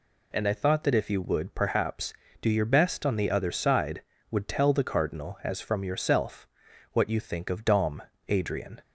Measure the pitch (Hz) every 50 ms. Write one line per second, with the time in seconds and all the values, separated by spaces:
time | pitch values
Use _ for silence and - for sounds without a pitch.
0 | _ _ _ _ _ _ - 104 104 104 107 - - 147 156 151 - 143 127 110
1 | - - 101 95 90 98 90 78 82 95 _ - 101 98 - 110 87 - - -
2 | - - - _ _ _ _ - - 110 110 110 107 110 127 143 175 180 - -
3 | - 139 117 107 104 - 90 101 92 87 - - - 139 135 107 78 73 80 -
4 | _ _ _ _ _ _ 113 104 101 - - - 139 143 135 139 127 - - 90
5 | 78 76 - 78 73 82 92 - - - 95 - - - 110 98 98 92 92 -
6 | - - 143 104 71 - - - - _ _ _ _ - - - - _ _ 117
7 | 104 - 113 110 - - 85 85 85 - 90 110 - - 104 101 87 78 73 -
8 | - _ _ _ _ - 104 95 82 - 80 67 - - 107 - _ _